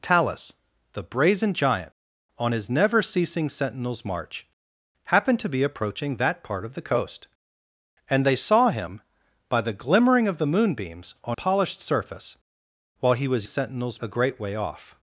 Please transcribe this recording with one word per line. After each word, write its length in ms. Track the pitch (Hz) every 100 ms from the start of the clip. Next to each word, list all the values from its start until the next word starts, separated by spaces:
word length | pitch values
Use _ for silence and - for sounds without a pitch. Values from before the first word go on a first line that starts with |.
Talus, 520 | - 175 123 - - - _ _ _
the 100 | -
brazen 500 | 87 117 160 196 214
giant, 380 | 185 139 101 80 _ _ _ _ _
on 140 | 120
his 180 | 117 98
never 320 | 131 202 226
ceasing 480 | - 180 170 175 151
sentinel's 540 | - 135 131 123 117
march, 440 | 101 87 82 - - _ _ _ _ _
happened 340 | - 185 202 233
to 100 | 190
be 140 | 131
approaching 540 | 139 - 104 - 147 110
that 260 | 131 -
part 220 | - 98
of 80 | 113
the 80 | 135
coast; 460 | - 123 95 - - _ _ _ _ _ _ _ _
and 160 | 135
they 100 | 135
saw 340 | 135 - 214 247
him, 320 | 120 85 98 _ _ _ _ _
by 140 | 120
the 120 | 110
glimmering 540 | 101 120 196 247 247 220
of 120 | 160
the 80 | 147
moonbeams 680 | 175 226 131 87 85 87 -
on 140 | -
polished 500 | 117 185 196 185 -
surface, 560 | - 131 - 87 - - _ _ _ _ _ _
while 160 | 127
he 140 | 123 135
was 200 | 127 98
sentinel's 540 | - 120 127 123 -
a 40 | 110
great 300 | 117 127 -
way 160 | 101
off. 460 | 107 95 - - _ _